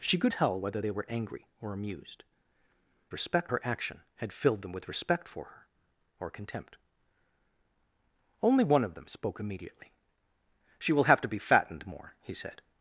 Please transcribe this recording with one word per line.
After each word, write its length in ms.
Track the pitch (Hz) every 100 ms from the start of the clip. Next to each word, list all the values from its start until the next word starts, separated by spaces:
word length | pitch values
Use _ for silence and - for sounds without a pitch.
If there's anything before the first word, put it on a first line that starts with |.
She 140 | - 175
could 160 | 240
tell 300 | - 135 95
whether 220 | 98 104
they 100 | 104
were 160 | 101 -
angry 380 | 117 113 - _ _
or 100 | 107
amused, 520 | 101 104 82 - - - _ _ _ _ _ _ _ _
respect 380 | - - 170 -
her 140 | 123
action 380 | 123 120 - - _
had 180 | _ 110
filled 300 | - 143 107
them 80 | 98
with 180 | 90 -
respect 380 | - - 170 -
for 180 | -
her, 220 | - - _ _ _ _ _ _
or 120 | 87
contempt. 460 | - 101 113 - - _ _ _ _ _ _ _ _ _ _ _ _ _ _ _ _
Only 240 | 214 262
one 180 | 185 143
of 120 | 104
them 120 | 82 -
spoke 320 | - 104 -
immediately. 540 | 104 92 90 _ - _ _ _ _ _ _ _ _ _
"She 140 | -
will 100 | 147
have 180 | 135 139
to 80 | 120
be 80 | 104
fattened 480 | - 120 - 80
more," 300 | 98 76 - _
he 100 | -
said. 300 | 95 85 - _ _